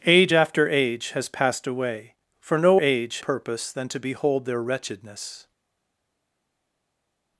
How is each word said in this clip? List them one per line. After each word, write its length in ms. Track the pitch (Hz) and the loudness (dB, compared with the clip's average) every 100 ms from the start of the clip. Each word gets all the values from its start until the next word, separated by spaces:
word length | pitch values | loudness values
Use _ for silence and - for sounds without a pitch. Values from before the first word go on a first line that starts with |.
| 180 | 6
Age 260 | 180 185 | 6 6
after 340 | 160 156 - 151 | 4 2 2 2
age 440 | 143 127 117 - | 2 0 -2 -6
has 180 | 143 127 | -6 -8
passed 400 | - 131 120 139 | -2 -2 0 -8
away, 460 | 127 127 110 117 _ _ _ | -4 -6 -6 -14 _ _ _
for 180 | - 156 | -4 2
no 220 | 175 190 | 6 6
age 440 | 143 127 117 - | 4 0 -2 -6
purpose 520 | - 127 - 113 - | -4 -4 -4 -8 -8
than 200 | 135 127 | -8 -8
to 100 | 135 | -8
behold 460 | 131 131 147 135 127 | -8 -2 -2 -2 -2
their 160 | 120 | -4
wretchedness. 840 | 117 131 - 101 107 104 - - - _ _ _ _ _ _ _ _ _ _ _ _ _ _ _ _ _ _ | -4 -6 -6 -12 -14 -16 -16 -16 -20 _ _ _ _ _ _ _ _ _ _ _ _ _ _ _ _ _ _